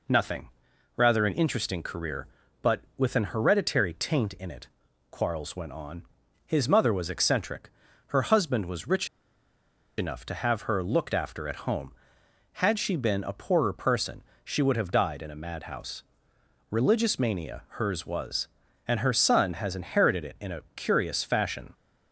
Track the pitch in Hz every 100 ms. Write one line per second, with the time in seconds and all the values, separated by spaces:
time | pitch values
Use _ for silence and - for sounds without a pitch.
0 | - 127 - 80 65 _ _ _ _ -
1 | 120 113 104 90 160 117 - 90 - 90
2 | 82 69 69 _ _ _ 117 110 - -
3 | 131 123 104 117 131 202 - 131 95 -
4 | - 151 104 - 92 62 - _ _ _
5 | _ - 95 82 76 87 80 71 73 85
6 | - _ _ _ _ 156 117 208 135 95
7 | 85 87 - 123 - 71 - _ _ _
8 | _ 135 123 214 160 123 90 87 - 185
9 | - _ _ _ _ _ _ _ _ -
10 | 87 67 - 90 120 113 - 101 90 151
11 | - 92 73 - 76 71 - 92 67 -
12 | _ _ _ _ _ - 190 214 - 165
13 | 113 101 - - - 175 113 - - 120
14 | - - - _ - - 135 113 92 113
15 | 90 71 76 76 82 82 - 64 - -
16 | _ _ _ _ _ _ _ 110 135 220
17 | 226 - 120 95 71 55 - - 107 87
18 | - 85 62 - - _ _ _ - 117
19 | 127 120 - 233 98 - 104 90 - 202
20 | 170 92 76 - 98 82 - - - 175
21 | 85 - - 113 98 - 58 - _ _
22 | _